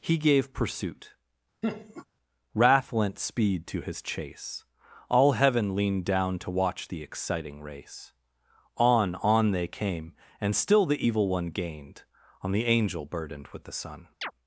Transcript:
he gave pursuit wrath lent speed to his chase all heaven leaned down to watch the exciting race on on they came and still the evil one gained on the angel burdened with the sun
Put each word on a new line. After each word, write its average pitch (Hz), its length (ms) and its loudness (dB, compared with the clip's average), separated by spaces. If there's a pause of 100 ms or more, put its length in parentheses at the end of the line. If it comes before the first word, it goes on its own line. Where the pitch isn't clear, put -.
he 165 140 2
gave 143 340 4
pursuit - 600 -4 (1400)
wrath 127 380 4
lent 107 260 0
speed 98 480 0
to 87 140 -4
his 85 200 -8
chase - 640 -10 (460)
all 131 240 4
heaven 113 420 2
leaned 98 300 0
down 92 340 0
to - 120 -8
watch 90 360 -2
the 80 160 -8
exciting 73 580 -6
race 71 520 -14 (640)
on 113 400 4
on 110 340 4
they 90 160 0
came 85 480 -6 (260)
and 104 140 0
still 208 320 4
the 143 180 0
evil 110 220 2
one 90 240 -2
gained 80 540 -8 (360)
on 95 120 -2
the 113 140 0
angel 104 380 2
burdened 76 440 -8
with - 160 -14
the - 80 -12
sun 78 340 -10 (400)